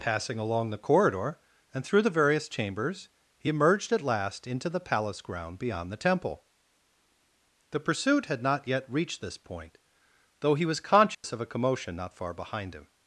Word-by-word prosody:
Passing 110 +1 -1
along 115 +1 -1
the 105 - -7
corridor - - +3 0.3
and 130 0 -5
through 200 - +5
the 230 - +4
various 150 -4 +3
chambers 145 - -4 0.3
he 150 - -2
emerged 160 +9 +4
at 230 - +4
last 105 -6 -2
into 130 +6 -4
the 180 +1 -2
palace 105 - -2
ground 85 +1 -9
beyond 95 -7 -5
the 105 - -8
temple. 180 0 0 1.3
The 150 - -2
pursuit 270 - +2
had 140 -6 -4
not 135 -1 +1
yet 130 0 -1
reached 155 +7 -3
this - - -9
point 80 -2 -15 0.6
though 150 +1 +5
he 170 +4 +1
was 160 -1 0
conscious 210 -4 +5
of 120 -1 -6
a 115 - -5
commotion 125 -7 -2
not 90 +1 -9
far 90 -1 -7
behind 95 0 -8
him. 75 -1 -19
130 Hz, 180 wpm, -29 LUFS, 105-160 Hz, 1.3 s, through